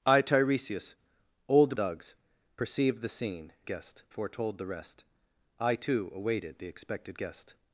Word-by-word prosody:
I 135 +1 +8
Tiresias, 135 -2 +2 0.5
old 140 0 +7
dugs 95 -9 -3 0.4
Perceived 130 -5 +1
the 115 - -2
scene, 90 -9 -6
guest - - -9
foretold 110 -4 -4
the 95 - -6
rest, 95 - -9 0.6
I 120 0 +3
too 115 -7 -1
awaited 110 +2 -3
the - - -8
expected - - -9
guest. - - -9
115 Hz, 130 wpm, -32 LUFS, 100-135 Hz, 0.6 s, I